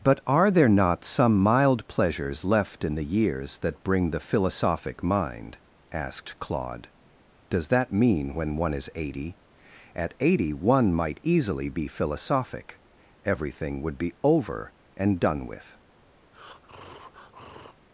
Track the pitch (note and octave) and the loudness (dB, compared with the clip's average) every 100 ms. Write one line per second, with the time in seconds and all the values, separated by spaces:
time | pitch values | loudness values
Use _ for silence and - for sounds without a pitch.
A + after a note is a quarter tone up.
0 | C#3 C#3 - C#3+ G3+ F3+ C3 G2+ F#2 E2+ | 4 2 2 4 4 6 6 6 4 2
1 | - - A#2+ G#2 G2+ B2 C#3 B2 - - | -2 2 4 6 4 4 4 2 -2 0
2 | F#2 D#2 C#2 C#2 F#2 G#2+ G2 - E2+ D2+ | 0 0 -6 -4 0 2 0 -4 -4 -2
3 | D2+ G2+ G#2 C2+ C#2 - F2 D2+ F#2+ F#2+ | -2 0 0 -2 -8 -6 -6 -4 -2 0
4 | F2 D#2 - A#2+ F#2 - G2 D#2+ C#2 B1 | 0 -2 -2 0 0 0 -2 -2 -6 -6
5 | E2+ G2+ D2 A#1 A1 - _ _ _ E2 | -2 0 -2 -8 -14 -18 _ _ _ -8
6 | C2 - - - - D2+ B1+ A#1+ - _ | -6 -10 -14 -14 -6 -6 -6 -10 -16 _
7 | _ _ _ _ _ F#2 E2 B2 B2+ G2 | _ _ _ _ _ -2 2 0 2 2
8 | A#2+ E2+ C#2 D#2 D#2 D2+ E2 C#2+ - E2 | 4 2 0 -4 -4 -2 -2 -2 -6 -6
9 | D2+ C2+ D#2+ - _ _ - - - - | -8 -6 -8 -10 _ _ -20 -20 -14 -6
10 | E2 - D3+ F3+ E2 C#2+ F#2+ C3+ A2 E2 | -6 0 2 2 0 0 2 4 4 2
11 | D#2+ D2 D#3+ E3+ A2+ C#2 C#2 C2+ C#2+ - | -2 -4 0 0 0 -2 -4 -4 -6 -4
12 | D#2+ D2 - C#3 A#2+ - - - _ _ | -4 -4 -2 -2 -2 -12 -14 -20 _ _
13 | _ _ G#2 F#2 D2 - D2+ C#2 D#2 C#2 | _ _ -4 -2 -4 -6 -6 -4 -6 -4
14 | E2+ - C#3+ D#3+ G#2 A1+ G#1+ _ _ - | -8 0 2 2 0 -8 -10 _ _ -2
15 | G2+ F2+ F#2 D2 A#1+ G#1 - - _ _ | 0 2 0 0 -8 -14 -18 -20 _ _
16 | _ _ _ - - - - - - - | _ _ _ -20 -20 -20 -20 -20 -20 -20
17 | - - - - - - - _ _ | -20 -20 -20 -20 -20 -20 -20 _ _